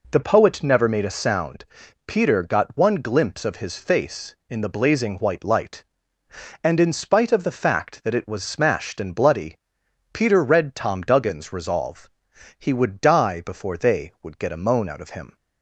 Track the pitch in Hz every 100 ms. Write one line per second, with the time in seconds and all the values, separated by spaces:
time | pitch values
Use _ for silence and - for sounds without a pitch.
0 | - 143 - 208 208 - 143 123 113 110
1 | 98 - 123 98 73 69 - - - _
2 | - 214 214 101 87 104 - - 196 190
3 | 123 131 143 - 110 - 101 - - 175
4 | 71 - - _ _ 113 104 101 135 147
5 | 113 95 104 90 95 110 - - _ _
6 | _ _ _ - - - 165 170 170 -
7 | - 202 233 214 175 - 165 90 - -
8 | 113 117 - 104 - - 151 107 - -
9 | 98 87 139 120 80 - _ _ _ _
10 | _ - 220 196 127 165 147 - 110 95
11 | 90 135 110 78 - 90 85 87 64 -
12 | - _ _ _ - _ - 123 120 98
13 | 143 160 110 87 82 92 98 85 120 92
14 | 78 _ 82 - 90 80 104 123 95 73
15 | 85 90 65 _ _ _